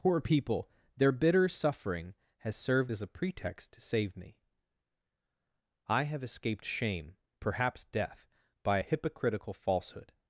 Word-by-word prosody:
Poor 185 -3 +5
people! 150 -2 +2 0.3
their 135 +1 +7
bitter 165 +8 +6
suffering 100 - -2 0.2
has 110 -2 -5
served 130 +1 +2
as 110 -2 -4
a - - -4
pretext 180 - -6
to - - -18
save 105 -5 0
me. 90 0 -16 1.5
I 140 - +4
have 150 -2 -4
escaped 115 -3 -4
shame, 95 -6 -2 0.2
perhaps 125 0 0
death, - - -4 0.4
by 100 -1 +4
a 95 - +3
hypocritical 120 - -1
falsehood. 90 -1 -2
120 Hz, 135 wpm, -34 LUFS, 100-150 Hz, 1.5 s, their